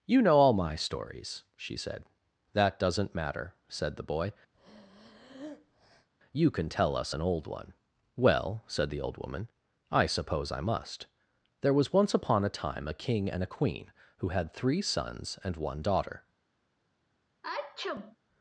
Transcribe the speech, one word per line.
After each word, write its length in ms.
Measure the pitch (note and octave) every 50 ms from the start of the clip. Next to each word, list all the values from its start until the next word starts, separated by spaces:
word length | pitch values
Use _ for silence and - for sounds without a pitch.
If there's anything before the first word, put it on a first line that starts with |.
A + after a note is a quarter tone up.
| _
"You 160 | - A#3+ C4+
know 160 | A#3+ F3+ D3+
all 160 | C#3+ C#3 C3+ A2+
my 220 | G2 F2 D#2 D#2
stories," 680 | D#2 - - - A#1+ G#1 - - A#1+ G#1 - - - _ _ _
she 220 | _ - - -
said. 280 | - - - - - - _ _ _ _ _ _ _ _ _ _
"That 260 | G#2 G2+ G2 - -
doesn't 340 | G2 F2+ F2 - G2+ - -
matter," 400 | F2 D#2 D2 - - - F#2+ _ _ _ _
said 280 | - - D#2+ D2+ C#2+
the 120 | - D#2 D2
boy. 240 | D2 D#2 E2+ G2+ - _ - _ _ _ _ - - - - - - - G#3+ - - - - - C4 C4 C#4+ D4+ C#4+ - _ _ _ _ _ _ _ _ _ _ _ _ _ _ -
"You 160 | C3+ E3+ C3+
can 200 | - G2 E2 D#2+
tell 280 | - - F#2+ D2+ C#2
us 160 | B1 - -
an 100 | - D2+
old 280 | E2 F#2 F2+ D#2+ - -
one." 240 | - - - - - _ _ _ _ _ _ _ _
"Well," 460 | - A#2+ A#2 D#2+ B1+ - F2 A2+ A2 _ -
said 220 | - - D2+ D2
the 100 | D2 C#2+
old 180 | C2+ C2 - -
woman, 320 | - B1+ C2 D2+ G#2+ - _ _ _ _ _ _ _ _
"I 160 | D#3 C#3+ F#2+
suppose 460 | E2 - - D2 - E2+ D2+ C#2+ C#2
I 80 | - B1+
must. 460 | D2+ G#2+ A2 - - - - - - _ _ _ _ _ _ _ _ _ _ _
There 120 | - C#3 C#3
was 200 | C#3+ C#3 - -
once 200 | F#3+ G#3 G3+ -
upon 300 | G#3+ - - A#2+ G2+ G2
a 120 | G#2 -
time 340 | - - D2+ C2+ - C#2+ D2
a 100 | D2 -
King 320 | - - A#2+ G#2+ G2 G2
and 100 | - F2+
a 120 | F#2 -
Queen 400 | - - D3+ G2+ C#2+ - - - _ _ - _ _
who 120 | _ - F#2
had 220 | E2+ F#2+ E2+ D#2+
three 300 | - - - B2+ D3 F#3+
sons 560 | G3+ - - - B1+ A#1+ A#1 - - - - - -
and 120 | F#2+ E2+
one 280 | E2 D2+ C#2 C2+ D2+ D2+
daughter." 400 | G2+ F#2+ E2+ D2 - - - _ _ _ _ _ _ _ _ _ _ _ _ _ _ _ _ _ _ _ _ _ _ _ _ - - A4 C5+ C#5+ C#5+ - - - G4 D4 G3+ F#3+ - - _ _ _ _ _